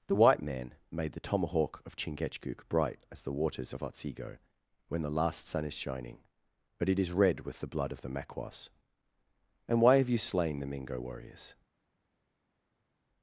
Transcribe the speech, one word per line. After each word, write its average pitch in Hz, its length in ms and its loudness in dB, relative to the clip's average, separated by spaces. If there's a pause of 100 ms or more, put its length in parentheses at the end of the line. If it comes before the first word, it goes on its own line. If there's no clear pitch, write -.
The 98 80 2
white 113 260 8
man 65 320 -6 (180)
made 80 220 -2
the - 60 -8
tomahawk 85 680 0
of - 100 -14
Chingachgook - 720 -6
bright 78 320 2 (120)
as - 100 -8
the 69 100 -6
waters 71 420 -2
of 69 120 -6
Otsego, 62 540 -6 (500)
when 80 160 -2
the 73 80 -2
last 78 360 0
sun 78 180 0
is 73 80 -4
shining; 62 480 -6 (580)
but 87 100 2
it 95 100 2
is 90 120 0
red 90 300 4
with - 200 -10
the 73 60 -6
blood 69 240 -2
of 67 100 -10
the 67 80 -10
Maquas." - 600 -8 (1000)
"And 117 140 2
why 127 160 8
have 127 120 2
you 123 80 2
slain 80 440 0
the 69 60 -4
Mingo 67 340 -6
warriors? 58 560 -10 (1700)